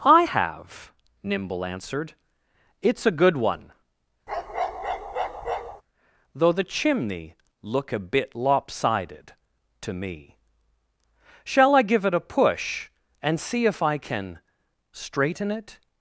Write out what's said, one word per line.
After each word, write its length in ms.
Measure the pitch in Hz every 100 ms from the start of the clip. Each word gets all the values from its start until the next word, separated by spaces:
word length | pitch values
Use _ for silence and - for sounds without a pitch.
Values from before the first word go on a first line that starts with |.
"I 200 | 277 330
have," 720 | 349 123 87 78 - - - _ _ _
Nimble 420 | 98 101 95 90
answered. 500 | 90 92 - 139 160 _ _ _ _ _ _ _
"It's 220 | 220 -
a 60 | 233
good 260 | 151 180 151
one, 360 | 107 87 - _ _ _ _ _ - - - - - - - - - - - - - - - - _ _ _ _ _
though 180 | 135 165
the 120 | 170
chimney 720 | 185 - 302 262 113 90 80 _ _ _
look 300 | 101 127 139
a 80 | 110
bit 340 | 90 135 -
lopsided, 1000 | 120 131 139 - - 123 110 85 78 - _ _ _ _ _
to 120 | -
me. 440 | 90 95 80 71 _ _ _ _ _ _ _ _ _ _ -
Shall 320 | - 269 269 277
I 80 |
give 220 | 202 226 196
it 80 |
a 60 | 175
push 720 | - - 196 87 - - - _ _ _
and 180 | 143 160
see 260 | - 240 226
if 160 | -
I 160 | 156 151
can 420 | - 117 95 85 _ _ _ _ _
straighten 600 | - - 143 143 180 202
it?" 280 | 214 - - _ _